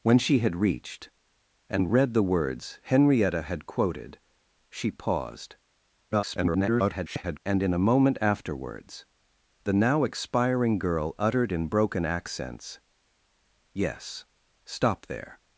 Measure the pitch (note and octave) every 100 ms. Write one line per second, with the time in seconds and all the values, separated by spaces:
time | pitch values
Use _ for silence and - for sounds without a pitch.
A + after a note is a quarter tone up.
0 | A2+ B2 - C3 A2 F2 G2+ B1+ - -
1 | - _ _ _ _ _ _ G2 F2 A#2+
2 | C3+ A2+ F#2+ F2+ C#2 B1 - - - C3
3 | C#3+ C3 F#2+ E2 D#2 E2+ - - G2+ C#2
4 | A1+ - _ _ _ _ _ - A2+ -
5 | - E2 A#1+ A1+ - - _ _ _ _
6 | _ G#2 G2+ - F#2 F2 G2 A#2+ G2+ F#2+
7 | E2+ - F2 D2+ G2 G2 F#2+ F2 G2+ C3
8 | C3+ - G#2+ G2+ - C#2 B1+ A1 - -
9 | - _ _ _ _ _ - G2 A2+ D#3
10 | B2+ - - B2 B2 B2+ A#2+ G#2 F2+ E2
11 | D#2 - G#2+ B2+ A#2+ E2+ E2 G#2 G#2+ F#2
12 | D#2+ E2+ - - C2 A1+ - - _ _
13 | _ _ _ _ _ _ _ G2 F2+ -
14 | - - - _ _ _ - - B2 F#2
15 | - G#1+ - - _